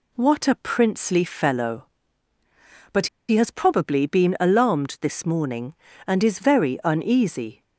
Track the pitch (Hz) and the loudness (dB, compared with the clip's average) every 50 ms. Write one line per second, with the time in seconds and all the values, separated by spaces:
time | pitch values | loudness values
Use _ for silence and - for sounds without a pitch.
0 | _ _ _ - 240 277 302 - - 277 254 _ - - - - 233 220 - - | _ _ _ 0 2 2 2 2 2 0 0 _ -2 -6 0 2 2 2 0 -4
1 | - - 180 175 175 - - - - 143 127 123 120 117 113 113 - _ _ _ | -6 0 0 0 0 0 -4 -2 0 0 0 0 -2 -4 -6 -8 -12 _ _ _
2 | _ _ _ _ _ _ _ _ _ _ _ _ _ - - - - _ - 202 | _ _ _ _ _ _ _ _ _ _ _ _ _ -20 -20 -20 -20 _ -4 -4
3 | - - _ _ _ - 220 214 233 - _ - - 381 - 190 147 - 143 139 | -4 -4 _ _ _ 0 2 2 2 0 _ 0 0 2 2 2 -2 0 0 -2
4 | 143 147 - 185 180 175 185 - 180 175 196 226 254 240 180 147 143 - - _ | 0 2 2 2 2 2 2 0 2 2 4 4 4 2 0 -2 -2 -6 -8 _
5 | - 143 - - - 165 165 165 151 131 120 117 120 131 - _ _ - - - | -6 -6 -6 -4 -4 -2 -2 -2 -2 -4 -4 -8 -8 -10 -14 _ _ -20 -20 -16
6 | - - 190 190 208 226 190 - - 277 285 254 170 127 127 - - 165 156 160 | -6 -2 0 2 2 0 0 0 0 2 2 4 2 0 -2 -2 -2 -2 -2 0
7 | - - 240 254 240 175 - 131 117 110 - _ _ _ _ | 0 0 2 2 2 0 -2 -6 -10 -10 -12 _ _ _ _